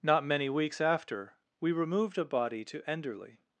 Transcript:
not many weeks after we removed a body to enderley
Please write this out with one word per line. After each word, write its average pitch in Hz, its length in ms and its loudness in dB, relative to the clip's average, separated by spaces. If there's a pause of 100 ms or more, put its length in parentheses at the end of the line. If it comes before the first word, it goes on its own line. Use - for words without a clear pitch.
not 151 220 4
many 143 240 2
weeks 151 320 0
after 120 520 0 (260)
we 165 120 2
removed 170 460 0
a 175 80 0
body 120 400 -2
to - 220 -10
enderley 113 500 -6 (220)